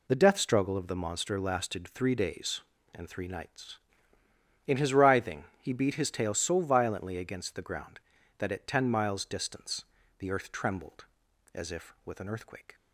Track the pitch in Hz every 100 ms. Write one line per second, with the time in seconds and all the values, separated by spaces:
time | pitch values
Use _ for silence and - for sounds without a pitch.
0 | - 131 196 196 - 110 92 95 90 92
1 | 85 85 - 98 95 90 - 95 87 -
2 | 131 123 90 - - - _ _ _ 80
3 | 85 - 90 90 - - - - _ _
4 | _ _ _ _ _ _ - 131 143 135
5 | 139 127 98 73 - _ - 127 135 147
6 | 143 - 110 104 - 185 156 127 117 101
7 | 92 90 92 92 - - 87 82 - -
8 | _ _ _ _ 98 98 - 135 127 113
9 | 107 98 - 95 - - - - - _
10 | _ _ 95 95 - - 113 95 - -
11 | - _ _ _ _ 90 85 85 - -
12 | - - 95 110 - - - - _